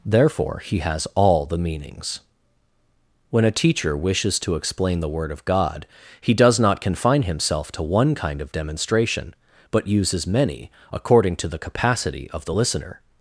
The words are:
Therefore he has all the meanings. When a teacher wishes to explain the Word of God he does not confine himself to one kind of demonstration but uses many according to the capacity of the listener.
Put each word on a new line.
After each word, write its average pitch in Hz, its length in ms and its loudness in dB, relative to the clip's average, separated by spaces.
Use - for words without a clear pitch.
Therefore 113 580 2
he 101 160 -2
has 78 360 -4
all 90 300 6
the 80 120 -4
meanings. 76 640 -6
When 113 140 4
a 110 80 4
teacher 107 440 0
wishes 92 440 -2
to 87 160 -2
explain 90 440 -2
the 80 80 -4
Word 78 220 -6
of 76 140 -10
God 90 420 -2
he 123 140 2
does 120 240 6
not 104 220 2
confine 123 440 0
himself 76 480 -4
to - 100 -8
one 107 320 2
kind 73 280 -6
of 73 100 -10
demonstration 82 840 -4
but - 160 0
uses 95 400 0
many 90 440 -2
according 98 460 4
to 87 120 -6
the 82 100 -8
capacity 90 720 -4
of 80 140 -10
the 95 100 -4
listener. - 480 -2